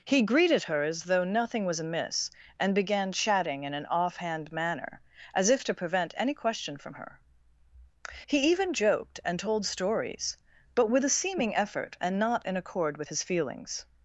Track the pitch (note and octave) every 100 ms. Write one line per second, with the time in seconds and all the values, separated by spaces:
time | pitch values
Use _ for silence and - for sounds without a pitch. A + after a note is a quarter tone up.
0 | - C4+ G3+ C4+ F4 B3 - D3+ D3+ E3
1 | F3 F#3 F3+ G#3+ A#3 A#3 F#3+ E3 D#3+ E3
2 | A#2+ - - - - - F#3+ G3 F#3+ G3+
3 | F#3+ F3+ - G3 E3 C#3 C#3+ C#3+ - E3+
4 | F3+ - E3+ D#3+ D3 D#3+ E3+ D#3+ - -
5 | - - - - G3 C4 - G3 F3 F#3
6 | E3+ - B3 D4 - - - C#3+ - -
7 | - - _ _ _ _ _ - - _
8 | - - - D4 C#4+ F4 F#4+ C4+ G#3 E3+
9 | - - - F3+ G#3 G#3+ F#3+ - F#3+ G#3+
10 | A#2+ - - - _ - _ - A3 C4
11 | C4+ - F#4 F#4 A3+ F#3 G3+ C#3+ - -
12 | F3+ F#3+ A3 A#3 - F#3 - G3 D#3 D3
13 | D3 D3+ - F3 C3+ G#2+ C3+ - - _